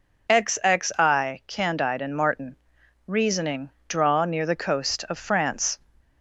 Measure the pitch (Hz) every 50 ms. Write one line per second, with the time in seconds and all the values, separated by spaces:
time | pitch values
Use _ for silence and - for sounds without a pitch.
0 | _ _ _ _ _ - 220 233 220 - - - - 190 185 180 - - - -
1 | 165 156 147 139 135 135 131 - _ - - - 196 175 165 151 139 123 127 127
2 | 139 139 143 151 151 151 - - 135 127 127 _ _ _ _ _ _ _ _ _
3 | _ - 190 220 220 220 196 185 160 151 139 131 135 139 _ _ _ _ - 165
4 | 151 147 147 156 170 175 165 160 160 160 170 - - 196 151 139 135 - - -
5 | - - 175 - - - 208 185 156 135 - - - - - _ _ _ _ _
6 | _ _ _ _